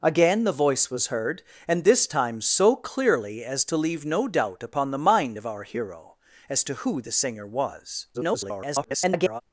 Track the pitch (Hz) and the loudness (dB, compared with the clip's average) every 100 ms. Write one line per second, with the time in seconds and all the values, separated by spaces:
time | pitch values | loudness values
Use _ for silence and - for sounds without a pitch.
0 | 160 160 170 208 220 143 143 131 - 123 | 4 6 6 6 0 2 2 2 -2 -2
1 | - 120 113 165 _ - - 170 165 254 | -2 -2 -4 -6 _ -14 -2 2 4 4
2 | - 156 120 113 - - 202 262 - - | 2 0 -2 -2 -2 4 4 4 -4 0
3 | 262 139 104 110 117 135 - 160 160 165 | 2 2 0 -10 -6 -4 -2 0 -2 -2
4 | 147 170 254 165 107 92 117 147 139 139 | -2 -2 0 0 0 -4 -6 -4 -2 2
5 | 165 220 135 107 110 104 101 131 104 82 | 4 4 2 -6 -8 -8 -6 -6 -6 -10
6 | - _ _ - _ 135 - 127 262 160 | -18 _ _ -20 _ -4 -4 -4 -4 -4
7 | 117 - 131 110 104 117 123 78 - - | -4 -2 -2 -4 -6 -2 -2 -4 -12 -12
8 | - 120 160 220 98 98 135 143 - - | -10 -4 -2 -2 -4 -6 -4 -4 -2 -2
9 | 185 180 185 120 _ | 0 2 2 0 _